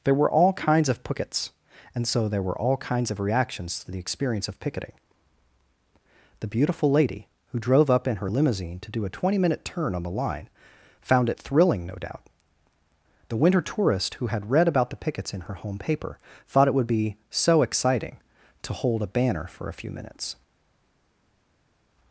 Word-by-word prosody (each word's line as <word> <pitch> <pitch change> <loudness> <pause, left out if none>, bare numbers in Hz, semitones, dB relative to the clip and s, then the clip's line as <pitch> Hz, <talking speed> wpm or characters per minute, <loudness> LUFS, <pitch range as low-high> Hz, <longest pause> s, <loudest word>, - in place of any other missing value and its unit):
There 135 - +4
were 145 +2 +3
all 180 +5 +6
kinds 155 -4 +3
of 125 - -1
pickets - - -3 0.4
and 120 -1 -3
so 115 -2 +1
there 100 -1 -1
were 95 -1 -3
all 130 +4 +1
kinds 125 -3 -2
of 105 - -5
reactions 100 -4 -1
to - - -14
the 95 - -7
experience 110 +3 -2
of - - -12
picketing. - - -6 1.5
The 110 - -6
beautiful 145 +7 +1
lady, 135 -8 +2 0.2
who 120 - -5
drove 130 +5 +5
up 125 0 +3
in 125 - +1
her 95 -1 -5
limousine 100 - 0
to 105 - -13
do 110 -3 -3
a - - -6
twenty 190 - 0
minute 175 -4 +1
turn 160 - -3
on 90 - -4
the 90 - -6
line, - - -4 0.5
found 125 -2 +3
it - - -2
thrilling, 140 - +3
no 95 - -9
doubt. 95 - -12 1.0
The 115 - -3
winter 180 +6 +5
tourist 100 - 0
who 120 - -4
had 105 -2 -4
read 160 +7 +5
about 130 -7 +3
the - - -10
pickets 155 -9 -5
in 95 - -7
her 90 - -10
home 100 +2 -8
paper 150 +10 -4 0.3
thought 135 +1 +5
it 140 - +3
would 130 -4 +2
be 110 -2 -1
"so 165 -2 +5
exciting" 130 -5 +1 0.5
to - - -5
hold 115 -3 -1
a - - -6
banner 120 -10 0
for - - -10
a - - -11
few - - -9
minutes. - - -8
120 Hz, 185 wpm, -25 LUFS, 100-145 Hz, 1.5 s, all